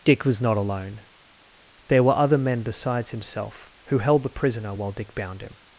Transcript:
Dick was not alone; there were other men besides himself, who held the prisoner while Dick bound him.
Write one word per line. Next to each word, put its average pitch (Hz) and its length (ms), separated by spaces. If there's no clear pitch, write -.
Dick 139 220
was 117 160
not 113 160
alone; 101 440
there 127 160
were 127 120
other 147 220
men 127 260
besides 120 480
himself, 110 600
who 139 140
held 143 240
the 127 60
prisoner 113 440
while 101 200
Dick 104 220
bound 95 280
him. 110 160